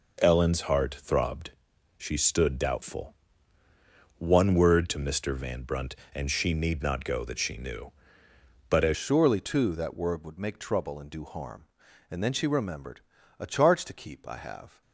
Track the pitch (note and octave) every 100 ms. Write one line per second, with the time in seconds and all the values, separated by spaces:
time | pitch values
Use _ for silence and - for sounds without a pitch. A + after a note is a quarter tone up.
0 | _ - F2 E2+ E2+ E2+ - C#2+ C2+ -
1 | - C#2 B1 - - _ _ _ _ _
2 | - D2+ - - D2+ C2+ C#2 A#1+ - -
3 | - _ _ _ _ _ _ _ _ _
4 | _ _ E2 F2+ G2 F2 F2 E2+ E2+ D#2+
5 | C#2+ - C#2+ C2 B1+ B1 B1 C2 C2 -
6 | - C#2 C#2+ - F2 D#2+ E2 D#2 D2 C2
7 | - B1 - - - A#1 B1+ - - _
8 | _ _ _ _ _ _ _ E2 D#2 D2+
9 | - D3 D#3+ G2+ - D3 A2+ D#2+ D#2+ -
10 | F2 E2 D#2+ D#2+ G#2 G#2 - G2+ D2 D2
11 | D2 D#2 D2+ E2 C2 G#1+ _ _ _ -
12 | _ F2+ A2 C3+ D3+ C#3+ G2 D2+ C2 -
13 | _ _ _ _ - - D3+ F3 - -
14 | - C2+ A#1 A#1+ B1 G1+ - _ _